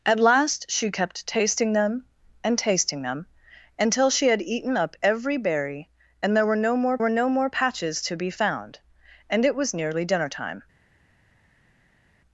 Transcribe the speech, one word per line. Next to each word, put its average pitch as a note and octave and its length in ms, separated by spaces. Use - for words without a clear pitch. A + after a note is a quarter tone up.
At A3 160
last B3+ 520
she - 180
kept - 380
tasting G#3+ 460
them G#3+ 320
and A3+ 140
tasting F3 460
them, C3 240
until A#3 320
she C4 200
had A3 120
eaten A#3+ 340
up E3 280
every A#3 340
berry D3+ 540
and G#3 120
there G#3+ 120
were G#3+ 100
no A3 180
more B3+ 260
were A3+ 100
no A#3 180
more C4 200
patches G#3+ 540
to F3 160
be F3+ 120
found, C#3+ 480
and A3 160
it B3+ 100
was C4+ 160
nearly E3 320
dinner F3 240
time. F#2+ 340